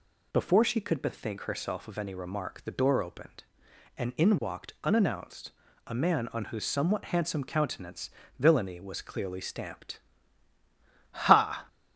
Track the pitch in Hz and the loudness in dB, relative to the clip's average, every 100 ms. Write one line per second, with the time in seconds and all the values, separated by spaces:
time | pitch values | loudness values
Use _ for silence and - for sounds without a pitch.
0 | _ _ _ 131 - 190 233 226 - 139 | _ _ _ -2 4 4 6 0 0 -2
1 | - - 113 98 - 101 - 92 - 104 | -2 -4 -6 -4 -4 -4 -4 -6 -6 -6
2 | 101 92 90 101 92 - - 92 131 127 | -6 -6 -4 -4 -6 -8 -8 2 2 2
3 | 87 - - - _ _ - - - - | 0 -8 -16 -18 _ _ -20 -20 -20 -4
4 | 123 - 185 185 101 90 - - 151 220 | -4 2 4 4 0 -6 -12 -6 0 2
5 | 175 90 - - - _ _ _ - 120 | 2 0 -8 -16 -18 _ _ _ -6 0
6 | 170 151 117 117 110 113 - - 165 202 | 0 0 -2 -4 -4 -4 -4 0 2 0
7 | - 175 160 151 131 156 151 - 87 - | 0 -2 0 -4 -2 0 0 -2 -10 -10
8 | - - - - 139 143 95 87 98 90 | -14 -16 -20 4 6 6 2 -8 -10 -10
9 | - 123 95 92 - - 92 - - - | -8 -4 -4 -4 -6 -8 -8 -10 -16 -18
10 | _ _ _ _ _ _ _ _ _ _ | _ _ _ _ _ _ _ _ _ _
11 | _ - - 156 95 - - _ _ | _ -4 6 8 6 -6 -12 _ _